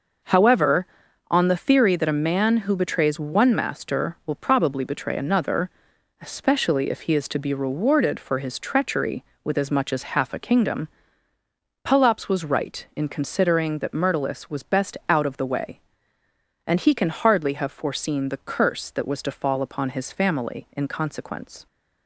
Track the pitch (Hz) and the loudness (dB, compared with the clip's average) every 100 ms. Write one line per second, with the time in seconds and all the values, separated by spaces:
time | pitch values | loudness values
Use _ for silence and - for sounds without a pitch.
0 | _ _ - 185 220 233 156 156 180 _ | _ _ 2 6 6 6 4 2 -2 _
1 | _ _ _ 175 180 180 - 269 214 175 | _ _ _ 4 4 2 4 4 6 4
2 | 156 147 156 180 214 233 196 185 180 - | 2 2 2 2 2 2 0 -2 0 2
3 | 151 147 147 170 254 175 - 151 - 135 | 0 0 0 4 4 2 -2 -8 -4 -2
4 | 160 - - 147 - 262 156 135 131 - | -2 -6 -8 -6 0 2 2 0 -6 -6
5 | - - 143 190 143 - 185 _ _ _ | -4 -4 0 -2 0 -2 -2 _ _ _
6 | _ _ - - - 277 - 139 135 - | _ _ -16 -4 0 2 2 0 0 -4
7 | - 151 - 160 139 139 135 139 226 302 | 0 0 0 -4 -2 -2 -2 0 2 4
8 | 170 139 - 131 135 - - 269 - - | 2 -2 -4 -4 -4 -8 -2 -2 0 -2
9 | 139 - _ _ - 147 139 143 139 131 | -2 -6 _ _ -4 -2 0 0 0 -4
10 | - 151 - - - 247 185 - 156 _ | -2 -2 -2 -6 0 2 2 -2 -8 _
11 | _ _ _ _ _ _ _ _ - 269 | _ _ _ _ _ _ _ _ 2 4
12 | 254 214 - 190 156 135 - - - - | 4 2 -2 -4 0 -2 -2 -10 -12 -6
13 | 151 - 143 - 175 165 160 151 139 156 | -6 -4 -4 0 2 2 0 -4 -4 -2
14 | 185 165 139 - - 143 - 196 196 - | 0 0 -2 -6 -8 -10 0 0 0 -8
15 | - 160 147 - 131 127 - - _ _ | 0 2 2 -4 -4 -4 -6 -12 _ _
16 | _ _ _ _ _ _ - 175 - - | _ _ _ _ _ _ -4 0 2 2
17 | 165 - 226 196 147 143 139 - 147 - | -2 2 2 4 0 -4 -6 -6 -6 -6
18 | - 143 135 135 - - 190 - - - | -4 -2 -2 -6 -8 0 0 0 -8 -8
19 | - 139 - - 135 135 135 - 135 135 | -4 -4 -6 -4 -2 -2 -4 -4 -4 -4
20 | - - 190 147 120 - - - 139 - | -10 -2 0 0 -4 -8 -10 -6 -6 -4
21 | 156 - - - - - - _ _ _ | -6 -6 -10 -12 -12 -20 -20 _ _ _